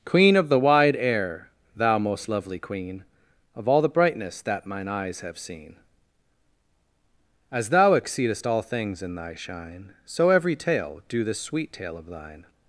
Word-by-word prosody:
Queen 195 +3 +6
of 190 -6 +3
the 135 -3 +5
wide 145 +1 +6
air; 105 -9 -3 0.2
thou 110 0 +2
most 105 -1 -4
lovely 100 -4 -5
queen 95 0 -11 0.5
Of 115 0 -12
all 140 +4 +5
the 155 -1 -1
brightness 155 - 0
that - - -5
mine 100 0 -9
eyes 95 -2 -6
have 85 -1 -12
seen! 80 -3 -14 1.8
As 120 -2 -4
thou 190 +3 +6
exceedest 120 -3 -2
all 115 -2 0
things 105 -6 -7
in 90 -1 -9
thy 85 -1 -11
shine, 90 +3 -14
So 170 +2 +2
every 180 -3 +3
tale, 165 +4 -3
do 115 -1 -2
this 110 0 -5
sweet 155 +4 -6
tale 85 -1 -11
of 80 - -19
thine. 80 -1 -17
105 Hz, 165 wpm, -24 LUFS, 90-145 Hz, 1.8 s, Queen